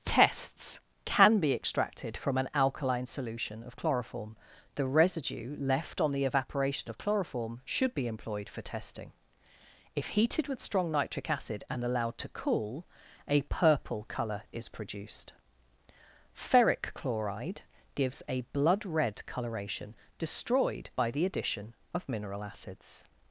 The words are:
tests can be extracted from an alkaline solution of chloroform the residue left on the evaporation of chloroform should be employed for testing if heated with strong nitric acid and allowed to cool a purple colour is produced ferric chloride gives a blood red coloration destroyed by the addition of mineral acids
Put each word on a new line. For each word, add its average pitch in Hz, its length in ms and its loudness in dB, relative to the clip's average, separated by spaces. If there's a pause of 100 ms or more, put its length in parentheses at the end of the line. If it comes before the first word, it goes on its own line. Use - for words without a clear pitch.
tests - 720 4 (260)
can 208 340 6
be 151 140 4
extracted - 640 -2
from 131 200 0
an 131 180 0
alkaline 131 500 2
solution 117 560 -2
of 117 140 -12
chloroform 117 600 -2 (400)
the 135 120 0
residue 135 720 2
left 139 420 0
on 151 100 4
the 139 140 0
evaporation 139 640 0
of 110 80 -8
chloroform 127 680 -2
should - 280 0
be 127 140 -2
employed 107 420 -4
for - 120 -8
testing 104 520 -8 (800)
if - 140 -4
heated 240 380 2
with 277 120 -4
strong 180 320 0
nitric 143 380 -2
acid 131 400 -4
and 123 140 -2
allowed 120 360 0
to - 100 -4
cool 139 560 -2 (420)
a 147 160 4
purple 135 640 2
colour 107 460 -4
is 113 180 -8
produced - 640 -8 (1040)
ferric - 580 4
chloride 110 680 -4 (320)
gives 131 340 0
a 131 140 0 (120)
blood 165 320 4
red 156 400 0
coloration 107 680 -6 (220)
destroyed 160 760 0
by 120 160 2
the 143 140 0
addition 113 480 -4 (200)
of - 160 -4
mineral 104 340 -4
acids - 640 -6 (240)